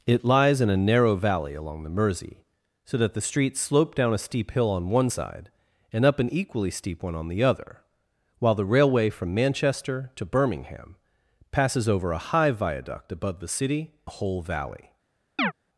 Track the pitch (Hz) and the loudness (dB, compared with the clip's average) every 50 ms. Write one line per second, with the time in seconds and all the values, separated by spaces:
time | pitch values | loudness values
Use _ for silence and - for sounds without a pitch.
0 | _ - 120 117 - 120 131 135 139 143 143 127 123 104 98 95 95 104 117 123 | _ 2 2 2 4 4 4 6 6 4 4 4 4 4 4 4 4 4 6 6
1 | 120 113 104 90 98 104 95 87 76 71 71 76 78 76 76 78 78 78 82 101 | 6 4 2 2 2 0 0 0 -2 -6 -8 -8 -8 -10 -10 -10 -10 -6 -2 0
2 | 107 104 90 - 85 82 - - _ _ _ _ _ _ _ _ _ - - 120 | 0 0 0 -2 -8 -14 -16 -20 _ _ _ _ _ _ _ _ _ -6 0 0
3 | 117 101 - 110 - - - 147 135 135 135 - - - 147 143 160 160 - - | 0 0 0 -4 -6 -2 0 0 0 0 0 -4 -4 2 4 4 2 2 0 0
4 | 127 117 110 104 - - - 120 104 - - 131 117 107 98 90 87 90 110 127 | 2 2 0 -2 -4 -4 -4 -4 -4 -2 0 0 0 0 0 -2 -2 2 2 2
5 | 131 123 - - 65 50 50 - 95 - _ _ _ _ _ _ _ _ - 113 | 2 2 -2 -4 -8 -8 -10 -14 -18 -20 _ _ _ _ _ _ _ _ -2 2
6 | 123 143 139 - 123 123 - 170 196 - - 117 98 90 - - - 98 85 82 | 2 4 4 2 -2 0 -2 -4 -4 -4 -4 -2 -2 -2 -4 -4 -8 -8 -8 -6
7 | - 90 82 80 80 82 87 98 123 135 113 - - - - - _ _ _ _ | -6 -6 -6 -6 -6 -4 0 2 2 2 2 0 -6 -18 -20 -20 _ _ _ _
8 | _ _ _ _ _ _ _ _ 120 113 107 101 101 95 117 135 147 139 127 120 | _ _ _ _ _ _ _ _ 2 2 2 2 2 2 4 4 4 6 4 4
9 | 110 107 - - 95 87 90 110 127 139 135 - - 139 131 - - - 131 131 | 2 2 0 -4 -6 -2 0 0 0 0 0 0 -2 -2 -2 -2 -6 -8 -8 -8
10 | 131 127 _ - 110 85 - 127 139 127 92 69 65 - 71 - - 78 87 _ | -10 -12 _ -10 -8 -2 0 2 2 2 0 -4 -8 -14 -16 -18 -18 -20 -20 _
11 | _ _ _ _ _ _ _ _ - _ - 143 135 131 - 135 107 113 104 95 | _ _ _ _ _ _ _ _ -20 _ 0 0 0 2 0 0 2 2 0 0
12 | 90 87 82 80 - - - 165 156 147 123 104 104 85 73 67 62 - - - | 0 -2 -4 -4 -4 -2 0 2 2 2 0 0 -2 -4 -4 -6 -8 -10 -12 -12
13 | _ - 92 80 - 101 87 92 101 85 - - 135 135 147 151 156 156 _ _ | _ -12 -10 -6 -6 -6 -6 -6 -8 -8 -6 -4 -4 -2 -4 -4 -6 -10 _ _
14 | _ - - - 107 95 92 90 80 90 85 76 69 60 50 - - _ _ _ | _ -18 -10 -6 -4 -4 -4 -4 -4 -4 -6 -6 -6 -8 -10 -16 -20 _ _ _
15 | _ _ _ _ _ _ _ - - 202 - _ _ _ _ | _ _ _ _ _ _ _ -4 -4 -4 -4 _ _ _ _